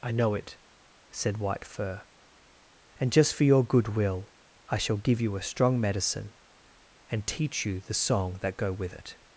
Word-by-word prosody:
"'I 125 - -4
know 115 -2 +2
it,' 100 - -7 0.5
said 105 0 -2
White 100 -2 -4
Fur, 100 0 -7 1.0
'and 130 -2 0
just 155 -1 +6
for 150 - +2
your 135 -3 +7
good 115 -2 +3
will 100 -3 -2 0.4
I - - 0
shall 110 - 0
give 120 +3 +2
you 110 -4 -1
a 95 - -5
strong 125 +3 +2
medicine, 100 -3 -1 0.8
and 110 -2 -4
teach 155 -8 -2
you 95 -3 -3
the - - -9
song 95 -1 +1
that 95 -1 -3
go 100 -5 -1
with 90 -1 -6
it. - - -14
105 Hz, 180 wpm, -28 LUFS, 95-120 Hz, 1.0 s, your